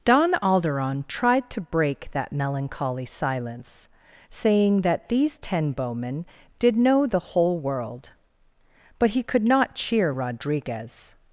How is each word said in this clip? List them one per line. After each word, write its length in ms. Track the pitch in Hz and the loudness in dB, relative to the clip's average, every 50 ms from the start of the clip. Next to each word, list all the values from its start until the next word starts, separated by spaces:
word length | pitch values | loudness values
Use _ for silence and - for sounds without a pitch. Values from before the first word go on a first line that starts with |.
| _ | _
Don 300 | 240 240 285 320 349 359 - | 4 4 4 4 2 0 0
Alderon 640 | - 190 190 185 165 156 139 139 135 131 135 139 143 | 2 2 2 2 2 0 -2 0 -2 -2 -2 -4 -6
tried 420 | - - - - 240 247 269 254 - | -8 -6 0 2 2 2 2 0 -2
to 100 | - 220 | -8 -8
break 480 | 170 _ - 165 156 143 139 _ - - | -6 _ 0 0 0 0 0 _ -10 -6
that 220 | - 143 123 - - | -6 -6 -6 -4 -4
melancholy 720 | 143 139 139 139 139 139 135 - - 143 131 127 131 131 | -4 -2 -2 -2 -4 -4 -6 -6 -4 -4 -4 -4 -4 -8
silence, 840 | - - - 160 139 131 127 120 117 117 120 123 - - - - _ _ _ _ _ - - - _ | -10 -6 -4 -4 -2 -2 -4 -6 -8 -10 -12 -14 -16 -16 -16 -18 _ _ _ _ _ -20 -20 -20 _
saying 520 | - - - 220 208 208 208 202 202 196 | -12 0 2 4 4 6 4 4 4 4
that 280 | 180 175 165 - _ - | 2 2 0 0 _ -2
these 280 | 233 254 285 302 - | 0 0 0 0 -2
ten 360 | - - - 196 170 156 147 131 | -8 -6 -4 -2 0 0 -2 -2
bowmen 520 | - 131 120 117 120 120 123 131 156 170 - - - - _ _ | -2 -4 -4 -4 -6 -6 -6 -6 -8 -10 -12 -16 -20 -20 _ _
did 180 | _ 240 240 220 | _ 2 2 4
know 300 | 226 240 254 269 269 285 | 4 4 4 4 4 2
the 140 | 254 202 180 | 2 0 -2
whole 400 | - - - 180 170 175 180 165 | -2 0 2 2 2 2 2 -2
world; 540 | 139 135 139 127 117 110 120 123 - - - _ _ _ _ _ _ _ _ _ _ _ _ _ _ - - | -2 -4 -4 -4 -6 -6 -10 -12 -16 -20 -20 _ _ _ _ _ _ _ _ _ _ _ _ _ _ -20 -2
but 140 | _ 240 220 | _ 0 2
he 100 | 214 262 | 2 -2
could 220 | 233 - - 247 208 | -4 0 0 2 4
not 320 | 233 262 269 254 - - | 4 4 4 2 0 -2
cheer 360 | - - - 233 220 190 156 | -8 -4 0 0 2 2 2
Rodriguez. 1040 | 135 131 127 123 120 113 - 143 151 147 - 131 117 110 113 117 - - - - _ _ _ _ | 0 -2 -4 -4 -4 -4 -2 -2 -2 -2 -2 -6 -8 -8 -8 -12 -14 -16 -16 -16 _ _ _ _